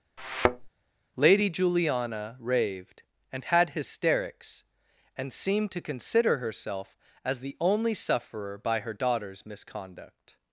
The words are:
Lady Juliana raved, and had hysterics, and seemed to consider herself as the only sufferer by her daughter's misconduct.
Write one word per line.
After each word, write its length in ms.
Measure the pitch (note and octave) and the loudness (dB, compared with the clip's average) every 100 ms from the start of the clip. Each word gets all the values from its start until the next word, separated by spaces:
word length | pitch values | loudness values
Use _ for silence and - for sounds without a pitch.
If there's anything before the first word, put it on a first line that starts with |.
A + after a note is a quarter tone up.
| _ - - - B2+ - - _ _ _ _ - | _ -16 -10 2 2 2 -14 _ _ _ _ 2
Lady 320 | D3+ G3 G#3 | 6 6 4
Juliana 880 | E3 F3+ F3 E3 B2+ A#2+ A2 G#2+ B2+ | 2 2 2 2 0 -2 -4 -6 -8
raved, 640 | A#2 B2 G#2+ F#2+ F#2 - _ _ _ | 0 2 2 -2 -10 -20 _ _ _
and 140 | C3 | -10
had 260 | - E3+ F3 | 2 2 2
hysterics, 920 | D3+ C3 - E3 B2+ F#2 - - - - _ _ _ _ | 0 -2 0 2 2 0 -8 -12 -12 -16 _ _ _ _
and 160 | - C3+ | -8 -6
seemed 400 | - F#3+ G#3 G#3+ | -2 0 2 0
to 100 | F3+ | -4
consider 560 | - B2+ - A3+ A3+ C#3 | -6 -4 2 2 4 0
herself 580 | A#2+ - A2 G2 G2 _ _ _ | -2 -6 -6 -6 -8 _ _ _
as 200 | C3 C3 | -6 -4
the 120 | C3+ - | -6 0
only 340 | F3 G#3+ A3+ | 2 2 2
sufferer 640 | A3 - B2+ - A2 G2+ G2+ | 0 2 0 0 -8 -8 -4
by 220 | A#2 A2+ | 0 0
her 140 | A2 | -2
daughter's 520 | G#2 B2 A#2+ G2+ F#2+ | -2 0 0 -2 -12
misconduct. 920 | G#2+ G#2 - G#2+ F#2+ F2+ D#2+ _ - _ _ | -12 -10 -8 -8 -8 -12 -16 _ -20 _ _